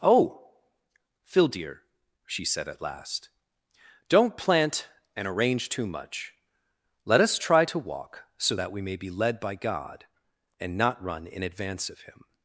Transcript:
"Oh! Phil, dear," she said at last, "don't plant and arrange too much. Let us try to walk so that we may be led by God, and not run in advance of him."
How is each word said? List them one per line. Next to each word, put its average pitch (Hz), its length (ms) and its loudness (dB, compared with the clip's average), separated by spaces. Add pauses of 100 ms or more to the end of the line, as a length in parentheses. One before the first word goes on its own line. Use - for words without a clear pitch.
"Oh! - 480 4 (720)
Phil, 175 240 4
dear," 80 360 -8 (420)
she - 180 -8
said 76 240 -4
at 73 140 -12
last, - 480 -10 (800)
"don't 220 260 6
plant 156 540 2 (260)
and 101 120 -6
arrange 117 420 0
too 120 160 -4
much. - 480 -10 (720)
Let 117 160 6
us 220 160 2
try 165 280 4
to 170 160 -2
walk 73 460 -10 (120)
so 113 200 -2
that 92 180 -4
we 101 100 -6
may 95 140 -4
be 92 140 -8
led 107 300 -2
by 101 160 -6
God, 90 500 -6 (540)
and 90 180 -6
not 120 240 0
run 85 240 -6
in - 160 -8
advance 92 480 -6
of - 120 -20
him." - 240 -20 (200)